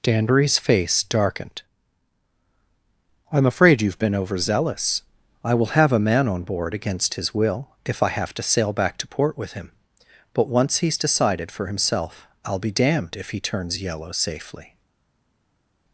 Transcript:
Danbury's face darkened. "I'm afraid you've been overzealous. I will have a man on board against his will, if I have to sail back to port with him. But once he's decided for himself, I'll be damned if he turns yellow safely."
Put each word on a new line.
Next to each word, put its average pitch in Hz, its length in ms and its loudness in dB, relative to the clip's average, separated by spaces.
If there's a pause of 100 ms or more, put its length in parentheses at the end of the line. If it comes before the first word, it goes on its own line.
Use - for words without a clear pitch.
Danbury's 127 540 4
face - 460 2
darkened. - 580 -2 (1700)
"I'm 139 140 4
afraid 139 360 6
you've 101 180 0
been 101 160 0
overzealous. 101 880 -2 (400)
I 120 100 0
will 117 240 2
have 156 140 6
a 117 80 2
man 113 280 2
on 90 160 -2
board 85 300 -4
against 101 420 -4
his - 180 -6
will, 107 360 -2 (160)
if - 180 0
I 98 60 2
have - 260 -6
to - 80 -6
sail 104 300 0
back 101 260 -2
to - 80 -8
port 147 300 -2
with 104 160 -8
him. 87 180 -12 (600)
But 117 140 2
once 123 300 2
he's 165 200 -2
decided 98 540 -2
for 98 160 -6
himself, 98 600 -4 (180)
I'll 98 140 -4
be 107 120 -4
damned 123 440 0
if 98 140 -12
he 104 100 -6
turns 92 420 -6
yellow 82 300 -8
safely." - 640 -8 (1200)